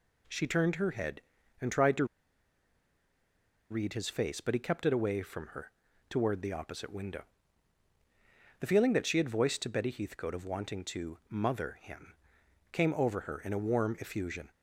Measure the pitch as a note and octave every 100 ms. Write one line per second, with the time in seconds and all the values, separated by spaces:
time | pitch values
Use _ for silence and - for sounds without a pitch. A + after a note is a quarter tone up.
0 | _ _ _ - D3+ E3 E3 E3 F#3+ A#2
1 | D#2 C#2 _ _ _ _ B2+ C3 C#3 C#3
2 | C3 _ _ _ _ _ _ _ _ _
3 | _ _ _ _ _ _ _ A2 G#2 A2+
4 | - - F#2 - - A#2 - F3 D#3 B2+
5 | A2 G2+ F2+ F#2 D2+ - - _ _ _
6 | _ C3+ A2+ G2 G2 F2 - - - G2
7 | G2 F2 - _ _ _ _ _ _ _
8 | _ _ _ _ - _ - G3 B3+ F#3+
9 | - D#3+ B2 A2 C3+ - B2 A2 A#2+ -
10 | G2+ - E2 F2+ F#2 F#2+ G#2 G2 F2+ F#2
11 | E2+ E2 _ G#2+ A2+ B2+ D#2 - - D#2
12 | - - _ _ _ _ _ - E3 D3+
13 | B2+ G#2 - D2+ G2 G2+ G#2+ A#2+ A2 A2+
14 | G2+ G#2+ F2+ F2 D2+ _